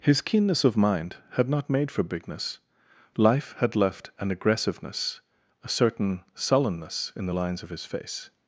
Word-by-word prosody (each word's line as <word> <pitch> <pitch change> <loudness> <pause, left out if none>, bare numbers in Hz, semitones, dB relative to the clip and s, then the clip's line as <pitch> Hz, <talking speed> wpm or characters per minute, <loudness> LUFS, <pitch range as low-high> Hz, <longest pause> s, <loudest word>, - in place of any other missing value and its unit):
His 145 -2 +6
keenness 205 -8 +3
of 130 -5 +5
mind 95 -5 +2 0.2
had 125 0 +2
not 145 +1 -1
made 140 +1 +1
for - - 0
bigness. 85 -1 -6 0.6
Life 115 +6 +4
had 120 - +1
left 95 -4 +1
an 100 0 -3
aggressiveness, 110 +4 -1 0.4
a - - -12
certain 100 -5 +1
sullenness 105 - 0
in 95 - -5
the 90 - -2
lines 90 0 -2
of - - -13
his - - -8
face. - - -7
110 Hz, 165 wpm, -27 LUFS, 90-135 Hz, 0.6 s, His